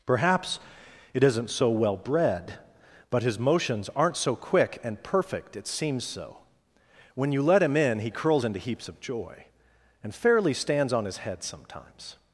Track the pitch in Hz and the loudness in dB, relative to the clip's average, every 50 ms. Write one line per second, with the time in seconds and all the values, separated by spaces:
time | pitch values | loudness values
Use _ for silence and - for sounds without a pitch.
0 | _ - 123 110 165 180 185 185 - - - - - - - - - - - - | _ 0 0 2 4 2 2 2 0 -6 -8 -8 -10 -20 -20 -20 -20 -20 -20 -20
1 | - - - 131 131 139 113 110 120 104 - - 131 117 113 110 117 104 98 95 | -20 -6 2 4 4 4 4 2 -4 -4 -2 2 2 2 4 2 2 2 0 -2
2 | - 117 143 165 170 135 95 87 87 - - - - - _ _ - - - - | -4 -2 0 2 2 2 0 -2 -6 -12 -16 -16 -18 -20 _ _ -20 -20 -20 -20
3 | - _ - 123 110 127 107 98 120 135 156 175 - - 123 107 98 - - 135 | -8 _ -2 0 0 0 -2 0 2 2 2 2 0 -2 -4 -4 -6 -6 0 0
4 | 156 175 - - - 151 120 - - - - 180 127 - - - - 120 107 - | 0 0 0 -2 -2 -2 -4 -4 -4 0 2 2 2 2 -2 -10 -8 -8 -8 -8
5 | - - - 190 180 - - 87 - - - 104 104 - - - 160 151 135 123 | -6 -2 -2 -2 0 -2 -6 -8 -8 -10 -14 -12 -10 -8 -6 -4 -4 -4 -4 -4
6 | 110 - - 95 82 - - - _ _ _ _ _ _ _ _ _ _ _ - | -6 -8 -10 -10 -12 -14 -16 -20 _ _ _ _ _ _ _ _ _ _ _ -20
7 | - _ _ 127 135 143 139 139 139 156 185 202 185 147 139 156 156 127 113 107 | -20 _ _ -2 -2 0 0 2 4 6 6 6 6 4 4 4 4 2 2 0
8 | 104 117 101 - - 160 156 143 120 113 101 92 87 101 - - - - 82 - | -2 -6 -6 -2 0 2 2 2 2 0 -4 -4 -6 -6 -8 -6 -8 -16 -16 -14
9 | - - 127 117 87 85 - - - _ _ _ _ _ _ _ _ _ _ _ | -10 -8 -8 -8 -8 -10 -14 -20 -20 _ _ _ _ _ _ _ _ _ _ _
10 | - 104 - - - 233 233 226 202 156 127 - - - 147 143 143 123 127 117 | -12 -12 -10 0 4 4 4 6 4 2 0 0 0 0 2 2 2 2 2 0
11 | 104 98 90 - - 113 92 90 - - - 78 - - - 73 62 - - - | 0 -2 -6 -6 -8 -8 -8 -8 -10 -12 -12 -14 -16 -16 -16 -16 -16 -18 -20 -20
12 | - - - _ _ _ | -18 -18 -20 _ _ _